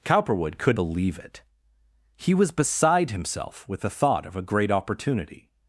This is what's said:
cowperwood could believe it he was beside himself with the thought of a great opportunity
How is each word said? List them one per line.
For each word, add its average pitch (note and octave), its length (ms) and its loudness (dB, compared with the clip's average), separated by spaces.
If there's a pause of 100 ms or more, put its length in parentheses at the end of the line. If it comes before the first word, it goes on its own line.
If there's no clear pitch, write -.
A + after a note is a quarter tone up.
cowperwood A#2 520 2
could A#2 220 2
believe F2+ 420 0
it - 240 -18 (720)
he - 180 0
was F#3 180 4
beside D#3+ 600 2
himself - 560 -8
with G2 140 -6
the G2+ 80 -2
thought B2 360 0
of F2+ 100 -12
a F#2+ 60 -4
great G#2 300 0
opportunity G2+ 760 -4 (180)